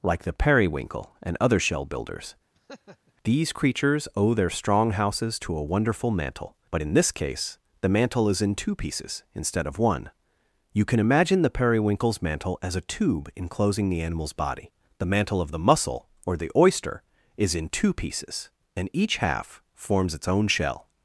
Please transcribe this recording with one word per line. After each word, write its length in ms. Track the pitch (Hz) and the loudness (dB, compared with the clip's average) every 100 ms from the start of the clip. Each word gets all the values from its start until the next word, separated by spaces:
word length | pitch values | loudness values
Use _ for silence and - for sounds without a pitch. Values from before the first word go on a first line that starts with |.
Like 200 | 95 85 | 0 0
the 100 | - | -2
Periwinkle 800 | - 147 139 92 71 57 58 - _ | 0 4 4 4 0 -6 -10 -12 _
and 160 | - 85 | -8 0
other 200 | 123 101 | 2 4
shell 260 | - 73 | 2 -2
builders, 480 | 73 64 57 50 - - _ _ _ 277 - 170 _ _ - | -6 -8 -8 -12 -14 -20 _ _ _ -20 -20 -20 _ _ 0
these 260 | 151 160 | 0 0
creatures 560 | - 143 - 143 147 - - | 0 0 2 0 0 -4 2
owe 180 | 104 | 2
their 160 | 110 90 | 4 0
strong 400 | - - 101 113 | -2 2 2 4
houses 480 | 98 101 - 113 - | 2 -2 -2 -6 -6
to 160 | - 80 | -6 -4
a 80 | |
wonderful 460 | 76 98 110 107 120 | 0 0 0 0 -2
mantle; 460 | 98 69 - - _ _ | -2 -4 -8 -14 _ _
but 100 | 85 | -4
in 140 | 76 | 2
this 180 | 113 180 | 4 2
case 480 | - 73 62 - - _ _ | -2 -6 -6 -10 -10 _ _
the 80 | 95 | 2
mantle 400 | 101 123 127 107 | 2 2 2 2
is 120 | 92 | 2
in 140 | 104 | 0
two 220 | 101 - 202 | -2 -4 -4
pieces 480 | - - - - _ | -6 -8 -10 -14 _
instead 320 | 90 78 92 76 | -8 -4 -4 -4
of 120 | 76 | 0
one. 320 | 117 73 58 _ _ _ _ _ _ | 0 0 -6 _ _ _ _ _ _
You 140 | 104 | 0
can 160 | 104 117 | 2 4
imagine 420 | 107 147 175 190 | 4 4 4 4
the 80 | 160 | 2
Periwinkle's 720 | - 123 113 104 101 117 110 | 2 2 2 2 2 0 0
mantle 340 | 82 76 92 87 | -2 -2 -4 -4
as 140 | 90 87 | -4 -6
a 100 | - | -6
tube 420 | - 202 80 71 | -2 0 0 -4
enclosing 540 | - 87 - 104 98 98 | -10 -10 0 0 2 0
the 120 | 85 | 0
animal's 320 | 82 82 76 | -2 -4 -6
body. 380 | - 73 67 - _ _ _ | -4 -4 -4 -12 _ _ _
The 80 | 90 | 0
mantle 340 | 101 104 98 | 2 2 0
of 100 | 78 | -2
the 140 | 80 | 0
Mussel 420 | 92 156 - 62 _ _ | 4 4 2 -6 _ _
or 120 | - 87 | -6 -4
the 140 | 80 | 0
Oyster 480 | - 180 - - - _ _ _ - | 6 6 4 -8 -10 _ _ _ -2
is 160 | 101 | 0
in 140 | 87 78 | 0 -4
two 260 | - 104 | 0 0
pieces; 560 | - 78 - - - - _ _ - | 0 -6 -8 -10 -12 -14 _ _ -6
and 120 | 95 | -4
each 240 | 170 214 - | -2 -2 0
half 440 | 98 58 - - _ | 0 -2 -6 -18 _
forms 420 | - - 98 92 | -20 0 2 2
its 140 | 78 - | -2 0
own 180 | 95 104 | 0 2
shell. 400 | - 73 - _ _ | 0 -2 -4 _ _